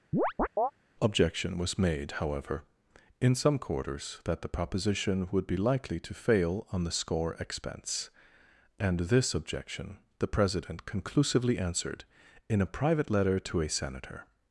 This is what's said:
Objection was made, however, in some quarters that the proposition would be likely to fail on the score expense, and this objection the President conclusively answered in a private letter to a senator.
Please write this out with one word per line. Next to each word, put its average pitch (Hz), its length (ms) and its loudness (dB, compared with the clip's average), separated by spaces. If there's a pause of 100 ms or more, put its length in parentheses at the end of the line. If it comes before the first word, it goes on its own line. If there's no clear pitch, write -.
(1000)
Objection 90 560 2
was 87 220 -2
made, 76 340 0
however, 73 520 -4 (560)
in 127 140 6
some 147 240 2
quarters 69 680 -6
that 82 160 -2
the - 80 -8
proposition 95 840 0
would 92 160 2
be 90 100 0
likely 104 440 0
to - 140 -12
fail 98 580 2
on 90 140 0
the 85 60 -2
score 82 440 -2
expense, - 760 -8 (680)
and 90 220 2
this 120 340 4
objection - 640 -6 (200)
the 98 80 0
President 95 600 0
conclusively 120 720 2
answered - 460 -4 (440)
in 104 120 4
a 95 100 0
private 151 400 0
letter 95 280 4
to - 220 0
a 78 80 0
senator. - 560 -6 (260)